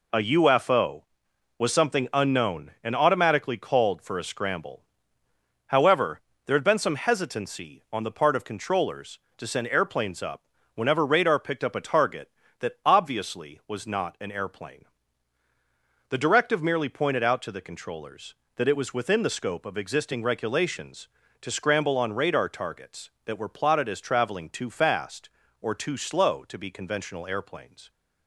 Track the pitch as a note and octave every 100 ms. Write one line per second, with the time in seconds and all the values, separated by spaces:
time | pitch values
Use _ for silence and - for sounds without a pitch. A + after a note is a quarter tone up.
0 | _ A2+ G#2+ D#3+ D#3 B2 - A#2+ E2+ D2
1 | _ _ _ _ _ _ A#2+ - D#3 D3
2 | B2 C#3 C#3 C3 A2 D#2+ C#2+ _ A#2 B2
3 | D#3 F#3 E3+ D3+ - A#2+ - C3 A2 F2
4 | - F#2 E2 - G2 F2+ C#2+ C2 _ _
5 | _ _ _ _ _ _ _ C3+ E3+ F3
6 | F2+ D2+ _ _ - C#3+ C#3 G#3+ F#3+ D3
7 | - A3+ F3 A2+ F#2+ - E2 C#2 _ A2
8 | A2 - D3+ C3 - G#2+ - F#3 B2+ C#2+
9 | - - _ _ A#2 C3 A#2 C#3 F#3+ C#3+
10 | G#2 E2+ E2+ C#2+ _ _ _ - A#2+ D3+
11 | C#3+ D#3+ F3 D3 - C#3 B2 G2+ - D#3+
12 | A#2+ D#2+ C#2+ _ _ _ A#2+ - D3+ G3
13 | D#3 A2+ F#2 F2+ D2+ D2+ - G#2 G#2+ G2+
14 | F2 _ G2+ G2+ F#2+ - D#2 C2+ _ _
15 | _ _ _ _ _ _ _ _ _ _
16 | _ C3 D3+ A3+ A#3 G#3 D#3+ E3+ C#3+ -
17 | C#3+ C3 A#2 B2+ - F#2+ - E2+ - D#2+
18 | C#2+ C#2 - _ _ - B2 C#3+ B2+ B2
19 | B2 A3 E3 - A2 E2+ G#2 G2 G2+ C#3+
20 | - B2 A#2 A#2+ A2+ C#3 F3+ - C#2 C2
21 | - _ _ _ - - D3 D3+ D3 C3
22 | A#2 G#2 E3 D3 A2 - F2+ C#2+ C2 -
23 | - _ - G#2 G#2 - D3+ D#3 A#2 F#2
24 | - B2 A2+ F#2+ D#2+ - B2 - D#3+ G2+
25 | - - - _ _ _ A2+ G#2 - C3
26 | - D#3+ F3+ C#2+ - F#2+ F#2+ - F#2 G#2
27 | - F2+ F2+ G2 F#2+ D2 B1+ - - _
28 | _ _